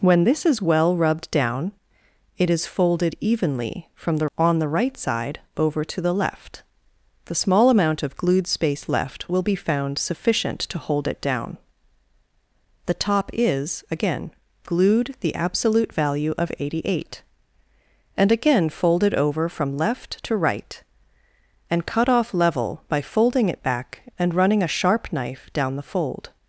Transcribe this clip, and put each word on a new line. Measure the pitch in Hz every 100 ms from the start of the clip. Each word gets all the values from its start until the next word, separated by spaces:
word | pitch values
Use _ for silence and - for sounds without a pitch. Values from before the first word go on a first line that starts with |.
When | 185 175
this | 175 302 349
is | 247
well | 170 156 165 180
rubbed | 160 160 -
down | 156 120 123 175 - _ _ _ _ _
it | _ 180
is | 170
folded | - - 180 170 170 -
evenly | 208 226 165 131 117 - -
from | _ - 156
the | 151
on | - 165 165
the | 151
right | 160 254 -
side | - 117 117 - _ -
over | 156 156
to | 147 -
the | 175
left, | 185 175 - - - _ _ _ _ _ _
the | -
small | 165 - 190 247
amount | 226 160 151
of | 139 -
glued | 175 185 175
space | - 156 143 -
left | 127 131 - -
will | 180
be | 180
found | 196 - 143 139 139
sufficient | - 160 - 220 135 -
to | - -
hold | - 147 147
it | 147
down; | 143 127 - - _ _ _ _ _ _ _ _ _ _ _ _ -
the |
top | - - 202 -
is | - 233 135 147 - -
again | 160 190 143 160 _ _ _
glued | - 170 190 220 247 254
the | 170
absolute | - 175 - 226 220 226
value | - 147 143 151
of | - 170 -
eighty | 143 160 -
eight | 185 - - _ _ _ _ _ _ _ _ _ -
and | 196
again | 226 302 247 160
folded | - 175 175 202
over | - 147 151 165
from | - 139 139
left | 170 254 - -
to | - 220
right, | 156 104 _ - _ _ _ _ _ _ _ _ _
and | 170 -
cut | 226 247
off | 247 226
level | 175 170 147 107 120 _
by | 151
folding | - - 233 254 202
it | -
back | 139 123 - - - -
and | 180
running | 170 190 208
a | 170 -
sharp | 180 226 -
knife | 147 123 131 -
down | - 135 135
the |
fold. | - 185 143 - - _